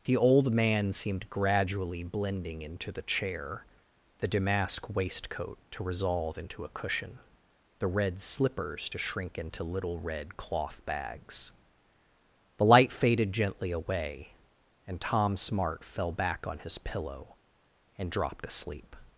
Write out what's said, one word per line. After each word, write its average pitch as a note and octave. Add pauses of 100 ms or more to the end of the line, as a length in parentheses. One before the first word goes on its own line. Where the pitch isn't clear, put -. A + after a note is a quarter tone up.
The B2+
old C3
man G#2+
seemed F#2+
gradually G2
blending F2+
into E2
the E2
chair, D#2+ (540)
the -
damask G2
waistcoat - (100)
to -
resolve F2+
into E2+
a -
cushion, - (580)
the G2+
red F#2+
slippers F#2+
to -
shrink -
into E2+
little F2
red D#2+
cloth -
bags. - (1080)
The G#2
light A#2
faded A2+
gently G2+
away, D#2+ (520)
and F2+
Tom G#2
Smart F2+
fell E2+
back F2
on D#2+
his -
pillow, C#2+ (640)
and F#2+
dropped E2
asleep. - (240)